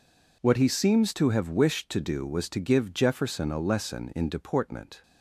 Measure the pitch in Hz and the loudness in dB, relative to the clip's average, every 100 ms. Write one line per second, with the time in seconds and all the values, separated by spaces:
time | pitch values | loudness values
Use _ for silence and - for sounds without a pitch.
0 | _ _ _ _ 120 120 127 - 196 226 | _ _ _ _ 2 4 2 4 4 4
1 | 214 - 143 110 82 85 156 - - 101 | 2 2 2 2 0 2 2 2 -6 -6
2 | 78 71 69 82 - 104 90 131 107 87 | -4 -4 -2 -4 -4 -6 0 0 0 0
3 | 127 - 131 - 78 78 85 107 - 62 | 0 0 -6 -4 -4 -2 -2 -2 -4 -10
4 | 60 80 82 78 - 143 - 60 - - | -8 -4 -4 -4 -2 -2 -2 -10 -14 -20
5 | _ _ | _ _